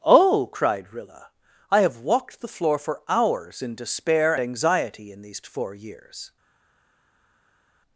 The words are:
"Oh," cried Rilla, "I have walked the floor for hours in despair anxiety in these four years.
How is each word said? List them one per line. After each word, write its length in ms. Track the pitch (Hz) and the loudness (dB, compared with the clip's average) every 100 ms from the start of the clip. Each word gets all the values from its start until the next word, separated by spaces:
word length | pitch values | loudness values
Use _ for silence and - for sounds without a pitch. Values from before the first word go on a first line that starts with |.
"Oh," 440 | 151 247 381 202 120 | 8 8 8 2 -2
cried 440 | - 131 101 92 | -2 0 -2 -8
Rilla, 380 | 113 101 85 - _ _ _ _ | -14 -14 -20 -20 _ _ _ _
"I 120 | 208 | 4
have 180 | 185 117 | 4 0
walked 420 | 127 247 - - | -2 -2 -2 -14
the 60 | 240 | -14
floor 320 | - 165 151 | -2 0 0
for 240 | - 147 - | -2 -8 -2
hours 540 | 196 220 107 87 - | 0 2 -2 -6 -10
in 140 | 127 | -10
despair 600 | 113 120 - - 160 156 147 | -8 -8 -6 0 2 2 0
anxiety 760 | 123 123 160 175 120 - 104 | -2 0 2 2 -2 -8 -16
in 80 | 101 | -16
these 220 | 104 98 | -14 -16
four 300 | - - 107 | -12 -8 -8
years. 560 | 101 107 92 - - - _ _ _ _ _ _ _ _ _ _ _ _ _ _ _ _ | -8 -14 -16 -18 -18 -18 _ _ _ _ _ _ _ _ _ _ _ _ _ _ _ _